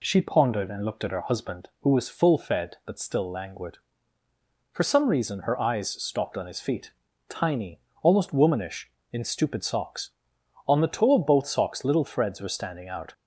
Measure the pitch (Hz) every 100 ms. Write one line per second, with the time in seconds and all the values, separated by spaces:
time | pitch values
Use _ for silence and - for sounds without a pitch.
0 | - 190 - - 135 104 95 101 104 -
1 | 101 92 - 117 - 87 - _ 139 131
2 | - - 175 165 - 95 87 - - -
3 | - 117 92 92 95 95 90 - _ _
4 | _ _ _ _ _ _ _ - 170 285
5 | 285 143 110 101 113 123 117 117 95 -
6 | - - - 104 90 87 - 113 - _
7 | _ _ _ - 165 139 92 - _ _
8 | 165 196 180 139 156 131 87 - - _
9 | _ 120 113 - 151 110 - 110 - -
10 | - _ _ _ _ _ - 147 160 -
11 | 240 277 151 143 - - 95 - 131 156
12 | 139 - 107 - 98 - 98 87 92 92
13 | 82 -